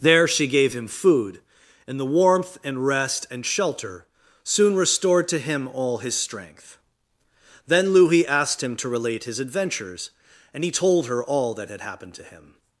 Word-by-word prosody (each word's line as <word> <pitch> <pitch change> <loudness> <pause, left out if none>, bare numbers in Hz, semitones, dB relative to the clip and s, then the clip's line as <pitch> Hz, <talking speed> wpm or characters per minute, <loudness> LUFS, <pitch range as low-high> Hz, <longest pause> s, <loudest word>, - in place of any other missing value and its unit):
There 165 +3 +6
she 155 -3 +2
gave 135 -1 +2
him 120 -2 -9
food, 100 -3 +1 0.5
and 130 +1 -9
the 135 - -4
warmth 185 +5 +2
and 135 -2 -5
rest 135 0 -1
and 125 -1 -10
shelter - - -3 0.4
soon 205 -1 +3
restored 180 -1 +3
to 165 -2 0
him 140 -2 -4
all 125 -2 -5
his 120 0 -3
strength. 95 -10 -8 0.9
Then 185 +5 +3
Louhi 170 -2 +6
asked 145 +1 0
him 125 -2 -5
to 130 - -5
relate 115 -2 -4
his 120 0 -7
adventures, 135 - -6 0.4
and 150 - -8
he 175 - -2
told 180 0 +2
her 120 0 -4
all 135 -5 -2
that 105 -2 -12
had - - -14
happened - - -13
to - - -17
him. - - -24
135 Hz, 175 wpm, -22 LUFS, 120-170 Hz, 0.9 s, There